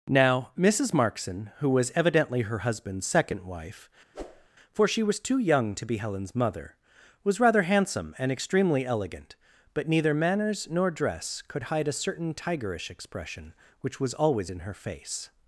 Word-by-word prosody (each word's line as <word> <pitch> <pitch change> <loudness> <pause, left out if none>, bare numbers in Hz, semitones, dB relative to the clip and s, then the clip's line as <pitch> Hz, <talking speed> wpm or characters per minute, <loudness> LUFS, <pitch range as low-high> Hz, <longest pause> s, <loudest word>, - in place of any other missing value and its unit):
Now, 130 -1 +5
Missus 210 +6 +4
Markson 105 - -1
who 145 -2 +1
was 125 -1 +3
evidently 160 -7 +3
her 115 0 -4
husband's 100 -5 -4
second 95 +1 +1
wife, 85 -3 -13 0.8
for 210 -1 +4
she 220 +3 +1
was 210 -1 +1
too 260 +5 0
young 140 - +3
to - - -7
be 115 0 -2
Helen's 100 -3 -6
mother 120 -6 -2 0.5
was 200 -1 +1
rather 225 -4 +7
handsome 185 - +1
and 130 +1 -1
extremely 150 -2 +2
elegant, 110 -7 -5 0.4
but 150 0 -3
neither 160 -2 +3
manners 200 +6 0
nor 180 +2 +2
dress 145 - -4
could - - -7
hide 155 -1 -2
a 150 - 0
certain 165 +2 -3
tigerish 115 - -5
expression 80 +1 -12 0.3
which - - -6
was 130 -4 -1
always 145 - +1
in 90 -2 -10
her 105 +4 -9
face. - - -8
135 Hz, 165 wpm, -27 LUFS, 105-175 Hz, 0.8 s, rather